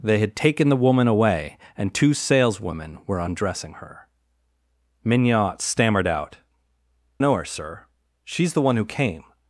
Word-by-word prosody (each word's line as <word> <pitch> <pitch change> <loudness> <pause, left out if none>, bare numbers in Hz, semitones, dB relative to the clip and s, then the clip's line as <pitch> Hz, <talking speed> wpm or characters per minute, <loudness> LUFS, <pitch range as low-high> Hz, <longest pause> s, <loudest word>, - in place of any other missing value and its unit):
They 110 -1 +2
had 105 0 -2
taken 150 -1 +2
the 140 - +5
woman 130 -1 +4
away, 105 -9 +1 0.2
and 95 -2 -5
two 145 +6 +3
saleswomen 95 - -1
were 100 -3 -4
undressing 85 -1 -5
her. - - -19 1.0
Mignot 115 -5 +2
stammered 105 -6 +2
out: 85 - -4 0.8
"know - - +4
her, - - -3
sir. - - -11 0.4
She's 170 - -2
the 155 - +1
one 130 -3 +2
who 110 - -1
came." 110 - -4
110 Hz, 145 wpm, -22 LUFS, 95-130 Hz, 1.0 s, the